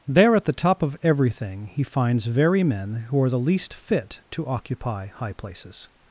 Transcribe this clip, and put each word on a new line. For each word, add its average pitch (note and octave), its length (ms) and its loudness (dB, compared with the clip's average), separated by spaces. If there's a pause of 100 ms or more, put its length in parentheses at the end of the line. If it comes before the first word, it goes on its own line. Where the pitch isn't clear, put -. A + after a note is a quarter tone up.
There G3 280 6
at G3+ 100 2
the D3 80 0
top F#3 280 0
of D3 220 -2
everything A2+ 640 0
he C#3 160 -4
finds A#2+ 420 0
very D#3 380 2
men A2+ 460 -2
who C#3 120 2
are C3 80 2
the B2 100 0
least E3 340 -2
fit - 480 -6 (100)
to D#3 160 -8
occupy A#2 600 -6
high G#2 260 -10
places. - 560 -14 (200)